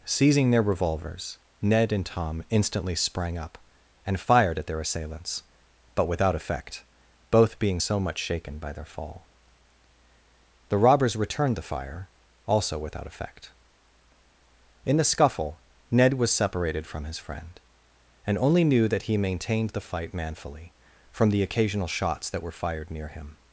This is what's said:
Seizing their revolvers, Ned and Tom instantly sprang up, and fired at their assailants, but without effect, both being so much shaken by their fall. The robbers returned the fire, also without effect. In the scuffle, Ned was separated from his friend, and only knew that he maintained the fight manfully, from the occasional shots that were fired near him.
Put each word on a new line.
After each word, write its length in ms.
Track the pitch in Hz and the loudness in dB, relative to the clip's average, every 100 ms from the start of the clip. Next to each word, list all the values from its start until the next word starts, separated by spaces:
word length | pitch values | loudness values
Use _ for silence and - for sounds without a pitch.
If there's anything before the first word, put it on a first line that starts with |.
Seizing 460 | - - 143 143 127 | -6 4 4 6 6
their 140 | 120 | 4
revolvers, 720 | 104 90 87 80 82 85 - - _ _ | 4 2 0 0 -6 -10 -14 -16 _ _
Ned 300 | 104 110 113 | 2 2 2
and 140 | 104 | 0
Tom 380 | 90 - 80 80 - | -4 -6 -4 -6 -2
instantly 460 | 107 101 104 90 | 0 0 -2 -4
sprang 420 | 85 - - 85 85 | -4 -4 -4 -4 -6
up, 220 | 80 - - _ _ _ | -10 -16 -20 _ _ _
and 140 | - 95 | -4 -4
fired 380 | - 123 95 80 | 4 4 4 0
at 80 | |
their 140 | 78 80 | -6 -6
assailants, 640 | 80 85 78 78 - - _ _ _ _ _ | -6 -6 -8 -10 -10 -12 _ _ _ _ _
but 140 | - 85 | -2 0
without 280 | 85 95 | 2 2
effect, 500 | 82 - 69 - - _ _ _ _ _ | 0 -4 -8 -8 -18 _ _ _ _ _
both 300 | 113 110 - | 4 4 2
being 200 | 104 90 | -2 0
so 220 | - 104 | -2 -2
much 200 | 92 - | -2 -4
shaken 400 | - 85 73 76 | -4 -4 -6 -10
by 140 | 76 | -10
their 120 | 73 | -12
fall. 440 | 78 - 76 87 _ _ _ _ _ _ _ _ _ _ _ _ _ _ _ | -12 -12 -12 -12 _ _ _ _ _ _ _ _ _ _ _ _ _ _ _
The 100 | 104 | 4
robbers 380 | 120 139 127 107 | 6 6 4 0
returned 400 | 104 - 143 113 | -4 0 0 0
the 60 | |
fire, 480 | - 69 67 80 98 _ _ _ - | -4 -8 -8 -12 -14 _ _ _ 0
also 320 | 107 - 76 | 0 0 -6
without 300 | 76 - - | -6 -8 -12
effect. 420 | - - - - _ _ _ _ _ _ _ _ _ _ _ _ _ | -12 -14 -14 -20 _ _ _ _ _ _ _ _ _ _ _ _ _
In 140 | 139 151 | 0 2
the 60 | |
scuffle, 540 | 151 - 143 - 76 - _ _ _ | 2 4 2 2 -8 -8 _ _ _
Ned 240 | 117 127 | 4 6
was 160 | 135 117 | 4 0
separated 560 | - 101 90 85 78 78 | 2 0 0 -2 -2 -6
from 180 | 82 | -8
his 140 | 78 82 | -8 -10
friend, 420 | - 71 82 - _ _ _ _ _ _ | -10 -12 -12 -20 _ _ _ _ _ _
and 140 | - 98 | -4 0
only 240 | 131 175 | 4 4
knew 240 | 160 127 110 | 6 4 4
that 160 | 101 | 0
he 140 | - 104 | 0 0
maintained 540 | 98 90 - 110 110 | 0 -2 -2 -2 -2
the 100 | 104 | -4
fight 340 | - 87 85 | -6 -8 -6
manfully, 600 | 92 78 80 71 73 85 _ _ _ _ | -6 -8 -8 -12 -14 -18 _ _ _ _
from 200 | - 110 | 0 2
the 120 | 101 | 4
occasional 460 | 98 - 107 101 85 | 0 0 0 0 -4
shots 420 | - 90 78 - | -2 -2 -2 -6
that 120 | 92 | -8
were 100 | 82 | -8
fired 360 | - 85 80 78 | -6 -6 -6 -8
near 200 | 80 76 | -10 -10
him. 300 | 78 73 76 _ | -12 -16 -18 _